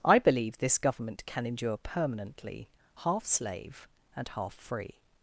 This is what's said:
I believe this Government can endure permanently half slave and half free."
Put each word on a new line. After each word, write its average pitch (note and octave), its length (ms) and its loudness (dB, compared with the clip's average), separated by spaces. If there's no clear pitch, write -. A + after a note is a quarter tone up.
I G#3+ 160 8
believe A#2+ 380 4
this - 200 2
Government A#2 480 -2
can - 200 -6
endure A#2 320 -2
permanently A2+ 880 -6
half F#3+ 200 0
slave G#2+ 640 -4
and B2+ 140 -8
half G2+ 260 -6
free." - 400 -8